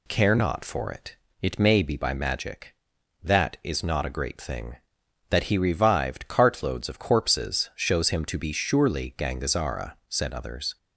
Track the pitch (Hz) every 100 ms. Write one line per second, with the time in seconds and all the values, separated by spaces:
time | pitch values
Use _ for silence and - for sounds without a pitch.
0 | _ - 101 110 95 - - - - -
1 | - - _ _ 92 - 107 110 73 71
2 | 65 67 67 65 - - - _ _ _
3 | _ _ 82 98 80 - - 82 85 76
4 | 69 71 65 - - 64 57 67 _ _
5 | _ _ _ 90 - 101 90 82 110 90
6 | 65 - - - 123 - 71 64 - -
7 | - 113 - - - - - - - 85
8 | 80 82 76 80 76 73 - 143 139 73
9 | 64 - 67 64 67 87 76 50 - -
10 | _ - 71 64 55 62 - - _